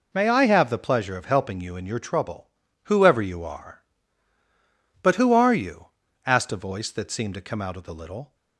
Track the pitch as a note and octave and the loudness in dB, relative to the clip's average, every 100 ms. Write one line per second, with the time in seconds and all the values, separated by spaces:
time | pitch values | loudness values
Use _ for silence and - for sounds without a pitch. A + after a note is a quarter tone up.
0 | _ F#3+ G#3+ B3 C4 G3 B2+ A2+ - B2 | _ -2 2 2 4 4 4 -2 0 -2
1 | G2 F#2 - C#3 C3 F#2+ F2+ F2+ F#2 A#2 | -2 -10 0 0 0 -8 -8 -10 -8 -8
2 | - E3 B2 E2+ _ _ _ _ - G#3 | -4 -4 -4 -10 _ _ _ _ -2 6
3 | F#3+ A#2+ G2 F2 E2 C#2+ - - _ _ | 6 6 -2 -6 -10 -12 -16 -20 _ _
4 | _ _ _ _ _ _ _ _ _ _ | _ _ _ _ _ _ _ _ _ _
5 | F#3 F3+ B3+ A#3 B3 G#3+ F2+ D2+ - _ | 0 2 4 6 4 2 -2 -10 -20 _
6 | _ _ - B2+ - G2+ F#2+ F#2+ A2 - | _ _ 0 0 0 -8 -8 -8 -8 -10
7 | G2+ - A2 G2 - A2 F#2+ F#2 F2 D#2+ | -8 -6 -8 -8 -10 -8 -8 -10 -14 -14
8 | D#2+ G2 C#3 _ _ | -12 -14 -16 _ _